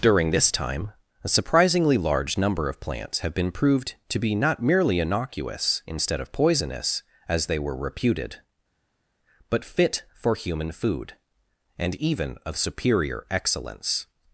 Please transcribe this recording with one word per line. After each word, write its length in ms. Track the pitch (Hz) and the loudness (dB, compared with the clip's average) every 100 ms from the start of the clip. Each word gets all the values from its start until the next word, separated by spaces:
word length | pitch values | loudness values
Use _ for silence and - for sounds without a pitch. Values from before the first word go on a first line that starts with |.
During 300 | 117 98 82 | 6 6 4
this 200 | 82 - | 4 2
time 420 | - 64 67 104 - _ _ | 0 -4 -4 -6 -12 _ _
a 60 | - | -2
surprisingly 640 | - - 165 180 175 160 | -2 4 4 4 4 4
large 400 | 123 78 71 69 | 4 2 0 0
number 320 | - 98 85 71 | 0 0 0 -2
of 120 | - | -4
plants 400 | - 58 - - | -6 -6 -6 -4
have 160 | 85 | -2
been 160 | 82 90 | -2 -2
proved 440 | - 143 135 131 - _ | 2 2 2 0 -14 _
to 80 | 113 | -2
be 160 | 113 | 0
not 260 | 104 143 151 | 0 0 0
merely 400 | 120 185 160 87 | 2 4 4 2
innocuous 840 | 82 101 127 - 64 - - - | 2 -2 -4 -6 -8 -4 -4 -4
instead 340 | - 80 - 80 | -6 -6 -4 -4
of 120 | - | -6
poisonous, 720 | - 156 156 71 64 - - _ _ - | 0 2 2 -2 -4 -4 -6 _ _ -4
as 160 | 82 | -2
they 140 | 78 80 | 0 -2
were 160 | 73 | -2
reputed, 600 | 65 69 - 120 85 58 - _ _ _ _ _ _ _ _ _ _ _ | -4 -6 -2 0 0 -4 -12 _ _ _ _ _ _ _ _ _ _ _
but 160 | 113 | -4
fit 400 | - - 180 - - | -2 0 2 0 -10
for 220 | _ 117 110 | _ -2 0
human 340 | - 80 80 | -2 -4 -4
food 440 | - 117 71 50 - _ _ _ _ _ - | -2 -2 -2 -6 -18 _ _ _ _ _ -6
and 200 | 87 - | -4 -2
even 400 | 156 131 71 60 78 | -2 -2 -4 -6 -8
of 100 | 78 | -4
superior 680 | - - 123 107 71 57 - | -6 -2 2 2 0 -6 -4
excellence! 760 | 92 - - 60 53 - - - _ _ | -4 -2 -4 -6 -10 -6 -6 -8 _ _